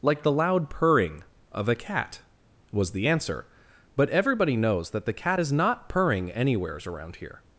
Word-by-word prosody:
"Like 150 +2 +1
the 150 - +4
loud 165 +1 +2
purring 95 - +2 0.3
of - - -3
a - - +4
Cat," - - -5 0.5
was 100 -4 -1
the 100 +8 0
answer, 160 -1 0 0.5
"but 140 +1 +3
everybody 190 - +3
knows 110 -7 0
that 110 - -6
the 115 - 0
Cat 180 - 0
is 160 -5 0
not 210 +12 +1
purring 135 - +1
anywheres 120 -3 -2
around 85 -1 -11
here." - - -16
140 Hz, 175 wpm, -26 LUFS, 100-165 Hz, 0.5 s, the